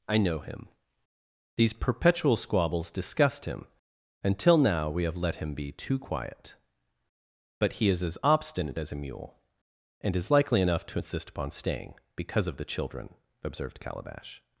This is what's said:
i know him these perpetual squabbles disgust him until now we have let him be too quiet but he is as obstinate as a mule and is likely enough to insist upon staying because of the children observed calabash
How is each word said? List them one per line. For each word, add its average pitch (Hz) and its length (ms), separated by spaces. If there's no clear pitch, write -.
i 107 100
know 87 220
him - 280
these 113 160
perpetual 151 640
squabbles 85 540
disgust - 560
him - 220
until 127 340
now 87 320
we 82 140
have 82 120
let 87 200
him 78 180
be 71 180
too - 280
quiet - 560
but - 140
he 107 140
is 90 140
as 85 220
obstinate 87 560
as 78 160
a 73 80
mule 64 400
and 95 160
is 87 160
likely 143 300
enough 87 260
to - 120
insist 82 340
upon 71 200
staying 62 440
because 90 320
of 73 120
the 73 80
children 64 480
observed 71 380
calabash - 640